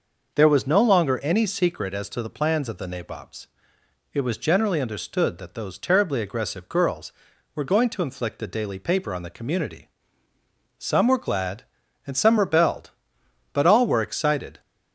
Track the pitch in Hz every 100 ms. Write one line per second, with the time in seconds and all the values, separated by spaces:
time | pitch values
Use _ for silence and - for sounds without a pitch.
0 | _ _ _ - 151 143 127 170 233 185
1 | 151 127 143 202 226 - 175 - 98 98
2 | 104 - 110 - 151 160 131 95 90 90
3 | 85 80 67 - - _ _ _ _ _
4 | _ 147 123 113 - 190 220 165 120 104
5 | - - 151 85 90 - 101 - - 190
6 | 185 131 101 117 107 95 - 175 160 80
7 | - _ _ _ _ - 135 202 247 -
8 | 151 - 117 - 101 110 104 95 - 190
9 | 185 90 87 - 113 180 123 71 _ _
10 | _ _ _ _ _ _ _ _ - 151
11 | 233 254 - 98 92 107 _ _ _ _
12 | - 135 220 226 180 160 160 - - _
13 | _ _ _ _ _ 143 156 220 226 120
14 | 107 - 151 151 73 76 _ _ _